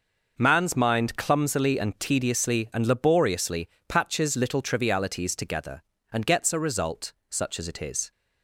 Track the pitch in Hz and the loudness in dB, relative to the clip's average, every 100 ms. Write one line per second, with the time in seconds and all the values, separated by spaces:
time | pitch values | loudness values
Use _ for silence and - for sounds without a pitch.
0 | _ _ _ - 127 160 180 127 120 117 | _ _ _ 2 4 4 2 2 2 2
1 | 113 - - 147 147 143 135 135 104 - | 0 -2 2 2 2 2 0 0 -2 -4
2 | - 139 123 120 - 117 110 117 113 123 | 0 0 2 0 0 0 -2 0 2 4
3 | 151 170 127 87 - 85 82 _ _ 170 | 4 4 2 0 -2 -4 -6 _ _ -2
4 | - - 151 131 123 139 - 120 117 95 | 0 -2 0 0 0 -2 -2 0 2 0
5 | 95 - 90 - 98 80 73 69 _ _ | 0 -4 -4 -4 -4 -6 -6 -14 _ _
6 | _ 113 107 170 - 165 156 107 82 - | _ -4 0 0 0 -2 -2 -2 -2 -4
7 | - _ _ - - - 85 - 76 - | -12 _ _ -6 -4 -6 -8 -8 -6 -6
8 | - _ _ _ | -6 _ _ _